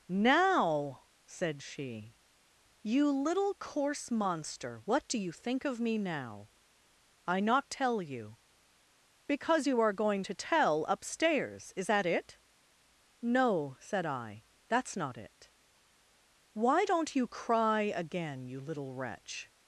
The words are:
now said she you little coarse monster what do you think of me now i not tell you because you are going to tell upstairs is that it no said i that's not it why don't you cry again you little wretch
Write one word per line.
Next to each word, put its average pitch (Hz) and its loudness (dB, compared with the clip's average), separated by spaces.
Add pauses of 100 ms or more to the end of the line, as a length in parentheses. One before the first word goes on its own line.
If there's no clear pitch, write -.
now 202 2 (160)
said 151 -4
she 117 -10 (640)
you 285 2
little 349 0
coarse - -4
monster 160 -4
what 247 0
do 262 0
you 185 -4
think 247 -4
of 254 -4
me 226 0
now 131 -6 (760)
i 185 2
not 233 2
tell 240 0
you 117 -8 (920)
because 320 0
you 254 4
are 214 4
going 202 0
to 185 -6
tell 175 2
upstairs 196 0
is 185 -4
that 202 2
it 196 -2 (840)
no 226 2
said 185 -2
i 117 -6 (240)
that's 247 0
not 143 -4
it - -18 (1040)
why 262 4
don't 339 0
you 247 2
cry 220 2
again 165 -4
you 131 -10
little 139 -8
wretch - -10 (180)